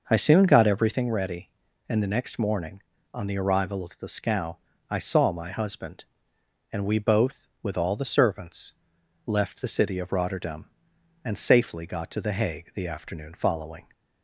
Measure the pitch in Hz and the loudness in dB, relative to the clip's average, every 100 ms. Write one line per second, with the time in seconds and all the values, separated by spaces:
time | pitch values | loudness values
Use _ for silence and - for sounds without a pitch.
0 | - 110 - 165 190 131 107 101 110 - | 2 4 6 6 8 6 6 2 0 0
1 | 123 110 92 87 - _ _ _ - 110 | -4 -4 -4 -8 -12 _ _ _ -4 -2
2 | 101 107 - - 107 104 82 95 _ _ | 0 -2 -4 -2 -2 -2 -4 -12 _ _
3 | _ 127 101 98 95 95 92 98 87 - | _ -8 -4 -2 0 0 0 -6 -8 -8
4 | 92 - - 107 85 82 _ _ _ 101 | -4 -2 0 -2 -4 -10 _ _ _ -2
5 | - 151 123 87 85 98 107 - 80 90 | 2 4 2 -2 -8 -6 -4 -4 -6 -14
6 | - _ _ _ _ _ _ 101 101 107 | -20 _ _ _ _ _ _ -6 -2 0
7 | 104 107 127 - _ _ 104 92 87 107 | 2 2 2 -4 _ _ -6 -2 -2 0
8 | 139 - 120 98 87 - - _ _ _ | 2 4 4 0 -10 -8 -8 _ _ _
9 | _ _ - 104 101 - 117 - 104 92 | _ _ -2 0 -2 -4 -2 0 0 0
10 | 90 95 90 92 85 78 - _ _ _ | -2 -2 -2 -4 -8 -10 -14 _ _ _
11 | _ _ 117 101 - 123 - 82 85 87 | _ _ -4 0 6 6 4 -10 -8 -8
12 | 85 107 101 95 101 76 - - 87 76 | -6 -6 -4 -2 -4 -4 -10 -8 -6 -8
13 | - 82 78 82 101 80 78 80 _ _ | -10 -12 -12 -2 -2 -2 -8 -14 _ _
14 | _ _ | _ _